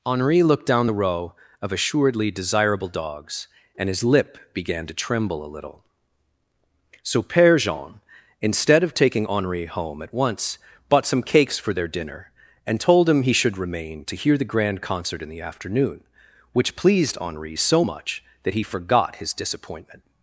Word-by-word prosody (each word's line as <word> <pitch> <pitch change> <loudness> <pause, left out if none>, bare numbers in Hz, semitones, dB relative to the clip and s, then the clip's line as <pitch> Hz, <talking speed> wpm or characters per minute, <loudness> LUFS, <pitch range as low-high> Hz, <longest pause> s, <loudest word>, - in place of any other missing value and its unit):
Henri 130 +7 +3
looked 150 -4 +3
down 120 -3 +3
the 115 - +1
row 90 -4 -3 0.3
of - - -7
assuredly 130 -8 +1
desirable 100 +1 0
dogs 75 -4 -8 0.3
and 95 +1 -3
his 95 +2 -2
lip 140 +3 +2
began 85 -3 -5
to 80 - -11
tremble 105 -4 -3
a 75 - -14
little. 75 - -15 1.2
So - - 0
Père 170 -1 +6
Jean, 105 -6 -4 0.4
instead 150 +10 +5
of 170 -4 -1
taking 110 -4 +3
Henri 90 -4 -3
home 80 -2 -8
at - - -14
once, - - -1 0.3
bought 145 -1 +4
some 130 -3 +2
cakes 150 -1 +4
for 105 - -3
their 85 -3 -4
dinner 80 -3 -9 0.4
and 110 +1 -1
told 175 +4 +5
him 145 -4 +5
he 125 -2 +2
should 115 -5 +3
remain 80 -4 -8
to - - -7
hear 150 0 +3
the 135 - -2
grand 105 -5 -2
concert 90 -2 -5
in - - -11
the 80 +1 -13
afternoon, 95 - -4 0.5
which 125 +1 0
pleased 175 - +3
Henri 80 -2 -9
so 165 - +4
much - - -5 0.2
that 95 - -2
he 110 -1 -1
forgot 95 -4 0
his - - -2
disappointment. - - -7
105 Hz, 170 wpm, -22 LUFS, 85-135 Hz, 1.2 s, Père